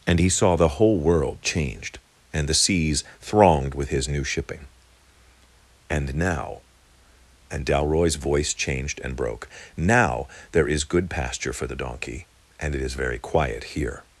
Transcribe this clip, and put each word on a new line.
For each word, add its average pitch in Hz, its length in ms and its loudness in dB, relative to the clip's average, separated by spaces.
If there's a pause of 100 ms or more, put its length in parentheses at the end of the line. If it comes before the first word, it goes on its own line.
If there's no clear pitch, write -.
And 85 120 4
he 90 100 4
saw 90 260 4
the 82 120 6 (120)
whole 110 200 6
world 78 420 2
changed - 580 -4 (340)
and 76 140 -2
the 76 60 0
seas 78 500 2 (160)
thronged 78 560 6
with 71 140 -4
his 69 180 -2
new 71 160 -2
shipping; - 440 -8 (1200)
and 71 260 -4
now," 90 460 -2 (880)
and 67 160 -6
Dalroy's 76 500 2
voice 73 380 0
changed 69 500 -6
and 64 120 -8
broke, 60 340 -6 (260)
"now 82 520 2 (260)
there 78 140 4
is 76 180 0
good 87 240 0
pasture 64 440 -6
for 65 140 -8
the 60 80 -8
donkey 62 520 -10 (320)
and 71 160 -4
it 67 60 -4
is 65 120 -6
very 64 260 -4
quiet 62 440 -2
here." - 400 -6 (160)